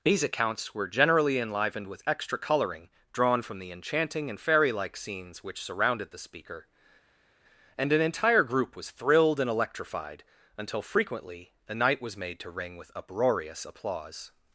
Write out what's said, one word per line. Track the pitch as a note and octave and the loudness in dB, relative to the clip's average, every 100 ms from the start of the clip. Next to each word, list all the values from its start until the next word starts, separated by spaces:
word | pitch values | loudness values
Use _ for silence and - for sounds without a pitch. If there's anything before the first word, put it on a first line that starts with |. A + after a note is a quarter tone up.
These | - F#3+ | 4 4
accounts | C#3 - A2+ A2 - | 2 0 0 0 -8
were | G#2+ F#2+ | -6 -2
generally | G2 D3+ E3 D3 C3 | 4 6 6 4 0
enlivened | A2+ G2+ G#2+ G#2+ G2 | -2 -2 -2 -4 -10
with | F#2+ - | -6 -4
extra | D3+ - B2+ | -4 -4 -6
coloring | - D3+ G2+ D#2+ E2+ _ _ | 0 2 2 -4 -16 _ _
drawn | - B2 B2 | 0 2 2
from | - G2 | -2 -10
the | F#2 | -10
enchanting | F2+ - D3+ D#3+ D#3+ C#3+ | -12 -4 -2 -2 -4 -6
and | G2+ | -6
fairy | - D#3 D3 | 2 4 4
like | G#2+ F#2+ - | 0 -6 -8
scenes | - F#2+ F2+ E2+ | -10 -10 -12 -12
which | G2 - | -12 -10
surrounded | - F#2 A2+ A#2 F#2+ | -10 0 0 0 -6
the | F2 | -12
speaker, | - E2+ - E2 _ _ _ _ _ _ _ _ _ _ _ - | -16 -16 -14 -14 _ _ _ _ _ _ _ _ _ _ _ -6
and | C#3 | 2
an | D#3 | 4
entire | D#3+ - A3+ A3+ | 2 2 4 4
group | C3 C3 A#2+ - | 4 2 0 -6
was | - | -14
thrilled | - B2 D#3 D#3+ C#3 | -4 4 6 6 4
and | B2+ | 0
electrified | A2+ A2 - F2+ F2+ D2+ D2+ _ _ _ - | 0 0 -4 -6 -6 -8 -14 _ _ _ -12
until | G#2+ G#2+ | -6 -6
frequently | - - F#3 A2+ F2+ F2 F2+ _ - | 0 0 0 -6 -8 -16 -16 _ -10
the | A2 | 2
night | B2 C#3 | 2 2
was | A#2 G2 | -4 -6
made | F2+ E2+ | -8 -8
to | F2+ | -10
ring | F2 F2 F2 | -8 -8 -12
with | E2 F2+ | -12 -12
uproarious | - F#2+ B2+ G2+ D#2 D#2+ - | -8 2 4 2 -2 -10 -14
applause. | - G#2+ F2 D#2 - - _ _ | -8 -6 -6 -8 -16 -18 _ _